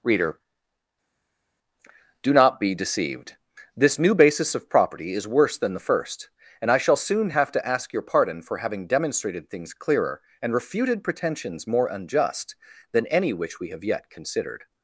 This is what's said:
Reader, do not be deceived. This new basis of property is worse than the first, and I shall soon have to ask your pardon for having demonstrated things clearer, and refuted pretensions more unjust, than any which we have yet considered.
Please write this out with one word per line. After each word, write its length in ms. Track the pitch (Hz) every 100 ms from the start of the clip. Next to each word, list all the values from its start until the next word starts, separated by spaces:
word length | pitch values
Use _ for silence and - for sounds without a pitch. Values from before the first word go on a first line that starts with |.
Reader, 360 | 123 101 82 - _ _ _ _ _ _ _ _ _ _ _ _ _ _ - _ _ _
do 140 | 131
not 240 | 143 127 -
be 160 | 101
deceived. 640 | 92 95 - 76 64 - - _ - -
This 220 | - 139 -
new 160 | 175
basis 400 | 196 147 147 156
of 160 | 127 -
property 460 | 123 92 - 85
is 120 | 98 101
worse 300 | 131 143 -
than 160 | 107
the 60 | 90
first, 500 | - 104 - - - _ _ _
and 100 | 113
I 60 | 131
shall 200 | - 185
soon 340 | - 208 208
have 200 | 147 143
to 140 | - -
ask 280 | 127 -
your 80 | 110
pardon 400 | - 151 95 82
for 160 | 82 95
having 280 | 107 101 90
demonstrated 640 | 127 160 - 107 87 80
things 220 | 92 82
clearer, 480 | - - 139 76 71 _ _
and 120 | 120
refuted 480 | 120 - 196 254 226
pretensions 680 | - 165 165 151 104 82 -
more 200 | 120 123
unjust, 680 | 98 87 139 104 - - - - - _
than 140 | 117 113
any 260 | 170 180
which 260 | 90 82 -
we 120 | 87
have 160 | 85 101
yet 240 | 98 _
considered. 560 | - 76 117 76 57 - _